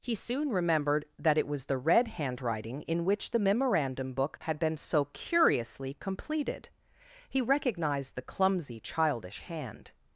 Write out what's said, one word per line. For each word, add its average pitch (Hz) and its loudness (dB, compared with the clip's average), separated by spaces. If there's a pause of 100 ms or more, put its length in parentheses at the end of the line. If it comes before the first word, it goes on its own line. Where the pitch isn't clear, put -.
He 240 0
soon 277 -2
remembered 156 2 (140)
that 151 4
it 151 2
was 143 -2
the 135 0
red 170 4
handwriting 123 -4
in 170 0
which 202 0
the 214 2
memorandum 156 0
book 135 0
had 156 -2
been 160 0
so 151 2
curiously 143 0
completed. - -4 (600)
He 269 0
recognized 175 0
the - -6
clumsy 180 0
childish 123 -2
hand. 120 -10 (240)